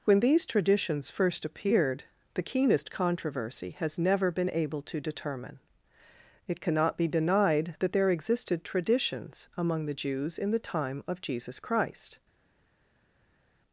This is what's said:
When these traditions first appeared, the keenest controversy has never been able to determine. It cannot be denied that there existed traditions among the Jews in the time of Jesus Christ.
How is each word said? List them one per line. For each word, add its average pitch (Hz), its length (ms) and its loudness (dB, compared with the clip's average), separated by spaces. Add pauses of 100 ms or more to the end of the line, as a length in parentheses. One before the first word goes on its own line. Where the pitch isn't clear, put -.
When 202 140 6
these 277 280 4
traditions 175 640 2
first 180 340 0
appeared, 151 600 0 (280)
the - 80 -2
keenest 240 500 2
controversy 151 880 -2
has 160 200 -2
never 185 320 4
been 180 200 0
able 156 320 -2
to - 180 -4
determine. 131 580 -8 (880)
It 175 140 -4
cannot 156 360 2
be 170 120 2
denied 165 720 2
that 185 140 0
there 196 160 4
existed 175 540 0
traditions - 840 -2 (100)
among 165 280 0
the 147 100 -4
Jews 139 420 -4
in 202 140 -2
the 226 80 0
time 143 480 -4
of 175 140 -4
Jesus 123 360 -6
Christ. - 600 -4 (1500)